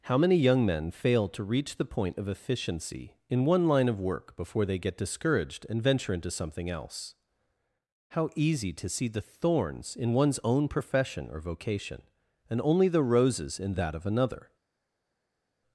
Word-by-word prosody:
How 125 - +2
many 180 +5 +6
young 130 -6 +6
men 80 -4 -1
fail 115 +3 +2
to 110 - -8
reach 125 +8 -2
the - - -1
point 95 -9 -4
of 100 - -6
efficiency 90 - -5
in 125 +1 +2
one 175 +1 +5
line 135 -4 +5
of 115 -4 0
work 95 -1 -5
before 105 - -2
they 95 -1 -2
get - - -4
discouraged - - -1
and 115 +1 -3
venture 130 -5 +2
into 90 0 -5
something 85 +1 -5
else! 85 -4 -8 1.0
How 160 -2 -1
easy 150 - 0
to 95 - -8
see 120 +8 -2
the 110 -1 -5
thorns 105 - -2
in 115 0 -1
one's 140 0 +4
own 135 +6 +3
profession 135 -3 -2
or 80 +4 -10
vocation, 90 +5 -6 0.5
and 115 +1 -1
only 170 +7 +5
the 170 -4 +3
roses 120 - +3
in 95 +1 -4
that 90 -4 -2
of 80 - -9
another! 120 +6 -1
115 Hz, 170 wpm, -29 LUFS, 95-135 Hz, 1.0 s, many